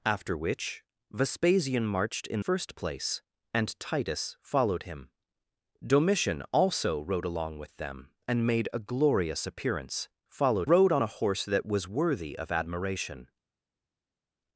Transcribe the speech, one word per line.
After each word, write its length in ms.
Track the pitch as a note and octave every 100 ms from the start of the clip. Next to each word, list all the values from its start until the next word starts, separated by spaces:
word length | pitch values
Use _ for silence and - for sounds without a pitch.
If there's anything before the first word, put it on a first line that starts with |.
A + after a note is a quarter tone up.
After 300 | A2+ G#2 -
which 480 | D#2+ E2+ B2 - - _ _ _
Vespasian 720 | G#2 C3+ - F3 F#3+ C3+ B2+
marched 400 | A2 F#2+ G#2+ -
in 160 | - G#2
first 320 | G2+ F#3 -
place, 480 | - E2+ C#2 - - _ _ _
and 200 | A#2 G#2+ -
Titus 560 | - D#3 G2 D2+ - -
followed 400 | - C#3 A2+ F2
him; 300 | F2+ D2+ C2 _ _ _ _ _ _ _
Domitian 600 | - C#3 E3+ G3+ - D#2 -
also 480 | C3+ F#3+ - G#2 D#2
rode 240 | D#2 F#2
along 340 | E2+ E2+ D#2+ D#2
with 200 | D2+ -
them, 340 | D2 C2+ C#2 _ -
and 200 | A#2+ A#2
made 220 | A#2 A2
a 60 | A#2
glorious 680 | G#2+ B2+ D3 A2+ E2 D2+ F#2
appearance, 640 | - C3 F2 C2+ - - _ _
followed 400 | - C3+ G#2 F2
rode 220 | F3 F#3+
on 120 | D3
a 140 | A2
horse 300 | - G#2+ G2
that 200 | - G2
was 220 | G#2 G2+ F2+
worthy 500 | A2 E3+ A2+ D#2 C#2
of 140 | D#2
admiration. 800 | E2 E2 F2 G2 F#2+ - C2+ B1+ _ _ _ _ _ _ _ _ _ _ _ _